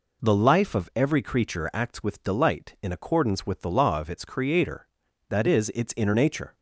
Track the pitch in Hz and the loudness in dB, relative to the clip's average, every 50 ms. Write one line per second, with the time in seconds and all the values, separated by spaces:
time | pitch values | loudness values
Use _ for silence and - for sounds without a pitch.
0 | _ _ _ _ - 110 104 101 107 127 156 190 208 - - 104 85 - _ 113 | _ _ _ _ 2 4 4 6 6 6 6 6 2 0 -2 -4 -4 -2 _ 0
1 | 131 139 156 143 107 - - 127 104 - - 87 78 - - 107 120 - - - | 0 2 2 0 -2 0 -2 -2 -2 -2 -4 -6 -6 -4 -4 -4 -6 -6 -6 -6
2 | - 104 - - _ 101 95 117 156 147 90 - - - - _ - 95 87 - | -4 -4 -6 -4 _ -4 0 2 2 0 0 -2 -10 -20 -16 _ -6 -6 -6 -6
3 | - - 165 165 147 113 98 95 - 101 92 _ - 90 90 120 143 123 78 78 | -4 0 0 2 2 2 0 -2 -2 -6 -6 _ -4 -2 0 2 2 2 0 -2
4 | 76 78 87 - - - - 131 131 135 160 180 151 98 69 - - _ _ _ | -4 -8 -10 -12 -12 -10 -6 -6 -4 -2 0 0 -2 -2 -6 -12 -16 _ _ _
5 | _ _ _ _ _ _ 107 101 113 175 175 113 110 - - 117 120 - - - | _ _ _ _ _ _ -2 0 2 4 2 2 2 0 -4 -4 -4 -4 -2 -2
6 | 110 101 104 113 135 - - - - - _ _ | 0 2 4 4 2 2 0 -4 -14 -14 _ _